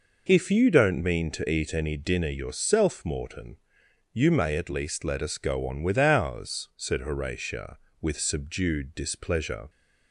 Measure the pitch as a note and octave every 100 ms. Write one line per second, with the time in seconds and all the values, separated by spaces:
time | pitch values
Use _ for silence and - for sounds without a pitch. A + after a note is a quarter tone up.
0 | _ _ - F#3 - G3+ B3+ D#3 G2+ F2+
1 | F2 E2+ D#2+ - - D#2+ D2+ E2 D#2 D2+
2 | D2 F2+ D#2 C#2 B1+ - - G#3+ G3 -
3 | D#2 C2+ A#1+ - A#1 - _ _ _ _
4 | _ A2 E3 D#3 D#2 D2+ - C#2+ D2 -
5 | D#2 C#2 D2+ - D#2 C2+ C2 C#2 E2+ G#2
6 | D3+ C#3+ C#2+ A1+ - - - _ - C#2+
7 | C#2 C#2 C2+ B1 - A1+ G1+ - _ _
8 | D#2+ D2+ - D2+ D2 - F2+ D2+ C#2 -
9 | C#2 - - E2 C2+ A1 A#1 _ _ _
10 | _